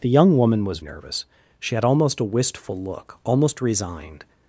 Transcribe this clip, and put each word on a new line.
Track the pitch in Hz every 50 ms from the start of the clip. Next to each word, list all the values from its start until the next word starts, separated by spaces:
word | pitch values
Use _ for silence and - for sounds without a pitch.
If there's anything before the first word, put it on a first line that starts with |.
The | - 123
young | 123 143 170 196 165
woman | 131 120 113 113 107 101
was | 98 87 80
nervous. | 80 71 76 78 - 80 - - - _ _ _ _ _ _ _
She | - - 123
had | 113 113
almost | 123 139 151 160 139 - -
a | 123
wistful | 101 104 120 127 - - - - - 98 92
look, | 95 95 87 - - - - _ _
almost | 117 123 135 151 147 - -
resigned. | 127 117 110 98 98 87 87 78 78 78 76 76 - _ _ _ _